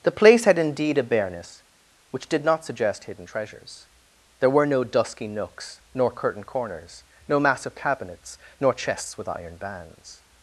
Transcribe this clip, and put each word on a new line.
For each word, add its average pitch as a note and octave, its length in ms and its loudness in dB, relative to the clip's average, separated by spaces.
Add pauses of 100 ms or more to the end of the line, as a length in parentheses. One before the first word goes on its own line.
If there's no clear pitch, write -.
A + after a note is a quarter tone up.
The - 80 2
place A3+ 340 8
had F#3 120 6
indeed D3+ 400 0
a C3+ 60 2
bareness G2 580 -2 (480)
which - 180 -10
did D3+ 160 0
not D#3+ 220 0
suggest A2+ 380 -4
hidden F2+ 240 -14
treasures; - 600 -12 (540)
there C3 80 6
were D3 180 6
no C#3 160 2
dusky A#2 460 -2
nooks - 540 -10 (100)
nor B2+ 180 0
curtained G2+ 380 -6
corners, F#2 560 -10 (240)
no D3 140 2
massive C3+ 340 0
cabinets - 640 -8 (220)
nor C3 120 4
chests - 440 -6
with G2+ 100 -10
iron E2+ 300 -10
bands. F2+ 680 -14 (200)